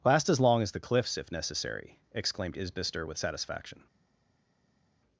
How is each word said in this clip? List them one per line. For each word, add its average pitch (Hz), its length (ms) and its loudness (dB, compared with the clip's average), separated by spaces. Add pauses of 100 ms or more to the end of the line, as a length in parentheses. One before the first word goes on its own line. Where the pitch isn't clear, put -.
"Last 147 260 6
as 151 100 4
long 120 240 6
as 101 80 -2
the - 80 -8
cliffs, - 360 0
if - 160 -8
necessary," 69 680 -6 (120)
exclaimed 98 460 -6
Isbister 90 480 -6
with 78 160 -8
satisfaction. - 640 -8 (1400)